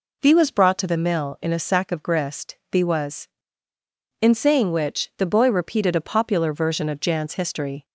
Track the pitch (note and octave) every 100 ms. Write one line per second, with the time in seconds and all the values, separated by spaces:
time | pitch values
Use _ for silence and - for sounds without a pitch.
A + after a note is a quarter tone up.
0 | _ _ C#4 E4 D4+ - F#3 F#3 F3 E3
1 | E3+ E3+ C#3+ C#3 E3+ E3 - F#3 F#3+ D#3+
2 | - E3 C#3 - - - _ F#3 F3 D#3+
3 | D3 - - _ _ _ _ _ _ _
4 | _ _ A3+ A3+ C#4+ D4 F#3+ E3 D3 -
5 | - - F#3 G#3 B3+ G3+ - A3 F#3 E3+
6 | - A3 A3+ F3+ D#3+ D3+ D#3+ D#3+ D#3 D3
7 | - D#3+ D3+ - F3 - C#3+ C#3 _